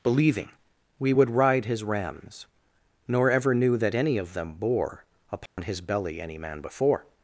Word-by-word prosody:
believing, 145 +4 +3 0.5
we 135 0 +2
would 135 -2 +6
ride 130 0 +4
his 115 -3 -3
rams! 105 -6 -6 0.6
Nor 125 +2 +3
ever 130 +1 +3
knew 125 0 +3
that 110 -2 0
any 135 +3 +1
of 90 -2 -6
them 80 -3 -7
bore - - -2 0.3
Upon - - -10
his 95 -4 -6
belly 90 -3 -4
any 80 -2 -10
man 80 -2 -10
before. - - 0
115 Hz, 165 wpm, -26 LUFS, 90-130 Hz, 0.6 s, would